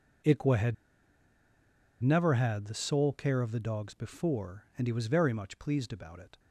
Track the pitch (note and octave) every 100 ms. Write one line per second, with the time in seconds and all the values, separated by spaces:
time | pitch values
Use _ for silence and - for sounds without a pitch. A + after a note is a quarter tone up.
0 | _ _ D#3 C#3 C3+ A#2 A#2+ A2 _ _
1 | _ _ _ _ _ _ _ _ _ _
2 | B2 E3 E3+ B2 B2 G#2+ G#2 A2 - D3
3 | C#3+ - C#3+ C3 A#2 A#2 A2 G#2+ G#2+ -
4 | A2+ - F3 B2 F#2 G2+ _ - A#2+ A#2
5 | A2+ D#3+ D#3 A2 G2 - - D3 A#2 G2
6 | E2+ E2+ F2+ - _